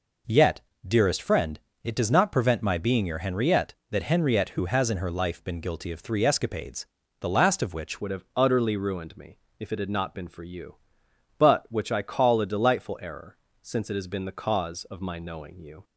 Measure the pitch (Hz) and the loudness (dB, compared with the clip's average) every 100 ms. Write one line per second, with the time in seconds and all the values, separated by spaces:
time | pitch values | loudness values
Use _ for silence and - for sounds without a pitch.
0 | _ _ - 117 135 - _ _ 95 113 | _ _ 2 6 6 4 _ _ 2 6
1 | 98 - - 202 80 78 _ _ 117 113 | 6 2 2 2 2 -6 _ _ -6 -2
2 | 107 151 202 135 120 117 107 87 101 123 | 4 4 4 2 2 2 0 0 2 0
3 | 95 80 95 92 135 165 - _ _ 104 | 0 -4 -4 -2 2 2 0 _ _ -4
4 | 85 175 151 110 92 - 87 127 120 95 | 0 0 4 2 0 -2 0 0 0 0
5 | 90 87 90 - - 85 87 82 85 82 | -2 -2 -2 -4 -8 -6 -6 -6 -6 -8
6 | - 107 120 - 120 87 - 58 - _ | -4 0 2 2 -2 -4 -8 -14 -16 _
7 | _ _ 92 98 185 185 104 85 78 - | _ _ -2 2 2 2 -4 -4 -8 -8
8 | 101 95 _ - 131 127 113 104 98 92 | -6 -6 _ 0 2 4 2 0 -2 -4
9 | 82 - 73 - _ _ 107 104 98 101 | -8 -14 -20 -20 _ _ -8 -6 -2 -2
10 | 95 - 90 - 85 90 76 - _ _ | -4 -6 -12 -12 -12 -12 -14 -18 _ _
11 | _ _ _ _ 151 120 - 113 - 107 | _ _ _ _ 6 6 0 -4 -2 -4
12 | 104 - 123 117 101 104 123 113 - - | -4 2 4 4 2 2 2 2 -4 -10
13 | 87 73 - _ _ _ - 117 104 101 | -10 -12 -16 _ _ _ -6 -6 -4 -6
14 | 92 98 95 - - 104 85 85 - 92 | -4 -6 -6 -6 -2 -2 -2 -10 -12 -8
15 | 92 85 85 82 73 92 76 80 - | -8 -6 -8 -10 -12 -16 -16 -18 -20